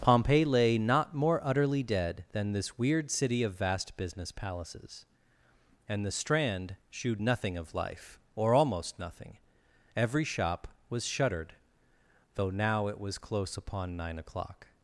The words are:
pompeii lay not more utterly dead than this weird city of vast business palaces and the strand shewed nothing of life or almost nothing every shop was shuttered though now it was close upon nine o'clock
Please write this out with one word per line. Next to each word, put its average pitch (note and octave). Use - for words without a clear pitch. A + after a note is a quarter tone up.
pompeii B2+
lay A#2+
not B2
more D#3
utterly C#3
dead F2+
than G#2
this -
weird D3
city A#2+
of G#2
vast F#2+
business F2+
palaces -
and G#2
the F#2+
strand G2
shewed A2+
nothing G#2+
of E2+
life -
or A2
almost B2
nothing -
every A#2+
shop F2
was A#2+
shuttered F#2+
though G2
now G#2+
it G#2
was G2
close G2+
upon F#2
nine E2
o'clock -